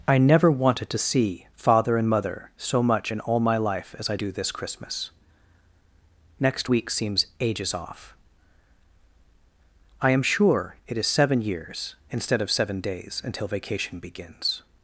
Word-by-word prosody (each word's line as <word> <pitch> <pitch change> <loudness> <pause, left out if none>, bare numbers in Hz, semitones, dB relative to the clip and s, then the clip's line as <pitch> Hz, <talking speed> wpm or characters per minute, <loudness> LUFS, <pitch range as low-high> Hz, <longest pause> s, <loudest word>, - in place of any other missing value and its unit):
"I 135 - +6
never 160 +6 +7
wanted 130 -5 +2
to - - -2
see 110 -10 0
Father 115 0 +4
and 115 -1 +1
Mother 105 -2 -2
so 125 - 0
much 115 -3 +1
in 110 - -4
all 115 +1 0
my 115 -1 +2
life 100 -4 -3
as 110 - -3
I 105 - -1
do 100 -1 -4
this - - -3
Christmas. - - -7 1.3
Next 130 -1 0
week 120 -3 +1
seems 100 -4 +1
ages 110 -6 -1
off. - - -11 1.8
I 130 - +4
am 130 +1 +4
sure 200 +6 +3
it 120 - -6
is 110 - 0
seven 140 -4 +4
years 95 -7 -6 0.2
instead - - -1
of - - -3
seven 100 -2 0
days 90 -1 -6
until - - -5
vacation - - -5
begins." - - -5
115 Hz, 155 wpm, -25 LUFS, 105-130 Hz, 1.8 s, never